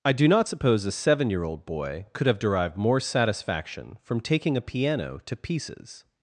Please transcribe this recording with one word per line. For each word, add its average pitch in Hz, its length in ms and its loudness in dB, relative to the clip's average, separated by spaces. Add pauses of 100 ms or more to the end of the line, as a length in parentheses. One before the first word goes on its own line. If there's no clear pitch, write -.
I 139 100 2
do 143 140 4
not 214 220 4
suppose 110 380 2
a 98 80 -2
seven 147 360 2
year 92 140 0
old 80 220 -6
boy 76 480 -6
could 135 140 0
have 110 120 4
derived 92 380 0
more 117 240 2
satisfaction 101 1000 -4
from 120 200 -4
taking 156 360 0
a 120 40 0
piano 127 640 -4
to - 100 -8
pieces. - 680 -8 (180)